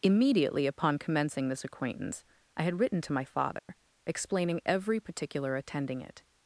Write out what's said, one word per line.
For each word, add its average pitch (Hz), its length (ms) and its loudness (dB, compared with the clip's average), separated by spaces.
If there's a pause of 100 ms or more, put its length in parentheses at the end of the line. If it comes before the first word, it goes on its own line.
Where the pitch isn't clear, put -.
"Immediately 196 600 4
upon 147 320 2
commencing 147 520 0
this 131 140 -4
acquaintance, - 640 -6 (320)
I 160 60 0
had 175 160 -2
written 190 220 0
to - 120 -4
my 135 100 0
father, - 520 -4 (320)
explaining 170 580 -2
every 196 340 0
particular 139 560 -4
attending 135 460 -4
it. - 220 -18 (220)